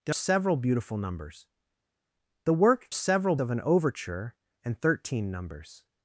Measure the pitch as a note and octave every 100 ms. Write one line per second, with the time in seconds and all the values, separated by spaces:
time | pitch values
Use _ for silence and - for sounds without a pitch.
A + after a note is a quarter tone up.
0 | - D3 - F#3+ F#3+ D3 B2 A#2+ - G#2+
1 | G2 F2+ D2 - _ _ _ _ _ _
2 | _ _ _ _ - E3 G#3+ B3+ - -
3 | - F#3+ F#3+ D3 B2 A#2+ - F3+ D#3 -
4 | - F2 A2+ _ _ _ A#2+ A2+ D#3+ D#3+
5 | - A#2+ G2+ F#2 F2 D2+ D#2+ - _ _